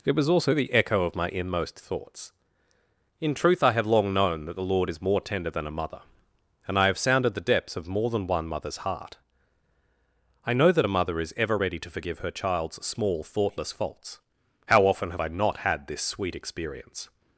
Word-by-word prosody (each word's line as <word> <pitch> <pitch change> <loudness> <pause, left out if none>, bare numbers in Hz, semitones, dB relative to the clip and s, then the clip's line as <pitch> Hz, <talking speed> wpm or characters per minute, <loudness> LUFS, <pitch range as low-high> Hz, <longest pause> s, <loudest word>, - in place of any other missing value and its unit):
It 140 - +2
was 150 0 +2
also 170 -6 +4
the 135 -4 0
echo 100 -4 +4
of 85 - -4
my 85 -1 -1
inmost 90 -2 -4
thoughts. - - -9 0.9
In 150 -3 -1
truth 175 +5 +4
I 130 - +7
have 115 -1 +1
long 105 -3 +3
known 90 -6 +1
that 85 - -9
the 95 - -5
Lord 95 -1 +1
is 80 - -7
more 100 +1 +2
tender 85 -5 -4
than 80 -2 -5
a - - -8
mother, 80 0 -7 0.7
and 95 - -1
I 95 - +7
have 95 -1 +2
sounded 130 -3 +3
the 100 - -4
depths - - +1
of 85 -2 -8
more 105 +6 -1
than 115 -5 -2
one 90 -3 -1
mother's 75 -2 -6
heart. - - -7 1.3
I 120 - +1
know 155 +8 +7
that 165 - +3
a - - +1
mother 90 -3 0
is 80 -1 -4
ever 110 -2 +2
ready 90 -4 -1
to - - -10
forgive - - -7
her - - -5
child's 90 -4 -3
small - - -2
thoughtless 100 -1 -3
faults. - - -8 0.5
How 95 - +8
often 95 -2 +1
have 95 - -4
I 80 - -1
not 95 +5 -1
had - - -1
this - - -7
sweet - - -3
experience! - - -9
95 Hz, 205 wpm, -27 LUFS, 85-115 Hz, 1.3 s, How